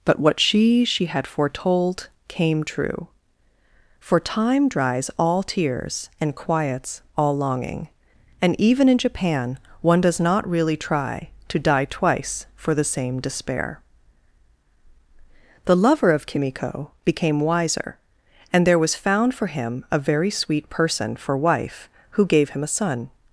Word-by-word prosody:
But - - +3
what - - +3
she 230 +3 +5
she 190 -5 +1
had 135 -5 -4
foretold 180 +5 -1 0.2
came 160 -3 0
true; - - -5 0.9
for 175 - +2
time 245 - +1
dries 130 - -1
all 170 +3 +2
tears 150 -11 -3
and 150 -3 -2
quiets 140 -5 -3 0.2
all 145 -2 +2
longing; 140 +3 -4 0.5
and 180 -2 +3
even 255 +6 +5
in 255 -1 +7
Japan 155 - -2 0.2
one 170 +1 +5
does 175 -2 +2
not 185 +4 +1
really 165 -2 0
try 150 +1 -4 0.2
to 175 - -1
die 145 -3 +3
twice 140 - -1
for 160 - -2
the 150 -1 0
same 130 -2 -2
despair. 135 0 -5 1.8
The 180 - +6
lover 230 - +5
of 150 -1 -1
Kimiko 140 0 -5
became 160 -3 +1
wiser; 165 +1 -1 0.5
and 180 -1 +5
there 175 -1 +6
was 160 0 +2
found 220 +6 +1
for 220 -6 -3
him 130 -6 -6
a 160 - +2
very 155 +6 0
sweet 155 -8 -2
person 125 -9 -1
for 140 -1 -3
wife, 165 +4 -1 0.2
who 205 - +3
gave 150 -6 +3
him 140 - -5
a 150 - -3
son. 130 - -2
160 Hz, 145 wpm, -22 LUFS, 140-180 Hz, 1.8 s, in